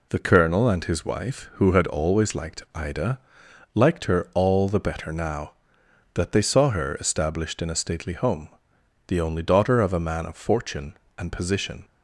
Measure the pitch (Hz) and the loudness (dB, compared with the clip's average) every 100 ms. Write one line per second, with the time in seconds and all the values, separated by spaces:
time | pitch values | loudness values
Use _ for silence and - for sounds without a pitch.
0 | _ 101 - 95 82 87 123 90 - 82 | _ -4 4 6 6 4 2 2 -2 -4
1 | - - 101 - - - 95 92 85 76 | -4 -6 -8 -10 -16 2 4 4 2 0
2 | 80 101 104 - 82 - - 78 78 73 | 2 2 2 -2 -8 -14 -16 -10 -8 -4
3 | 92 131 _ _ - - _ 107 139 175 | -4 -4 _ _ -20 -20 _ 2 2 2
4 | - 90 - - 95 95 98 101 85 78 | 0 0 0 0 2 2 2 0 -2 -6
5 | - 80 82 73 76 _ _ _ _ _ | -8 -6 -6 -6 -10 _ _ _ _ _
6 | _ - 90 107 104 131 143 92 69 - | _ -4 0 2 4 4 4 0 -4 -4
7 | - - 78 80 80 - 82 80 - 85 | -4 -2 -2 -2 -6 -6 -6 -4 -4 -6
8 | - 82 127 82 78 _ _ _ _ _ | -6 -4 -2 -2 -8 _ _ _ _ _
9 | - 90 80 80 82 92 107 123 95 90 | -4 -2 -2 -4 4 4 4 2 2 0
10 | 85 82 80 - - 110 - 76 69 - | -2 -4 -8 -8 -2 -2 -2 -10 -12 -16
11 | _ - 85 - 90 98 - 58 - _ | _ -10 -8 -6 -2 -2 -4 -12 -20 _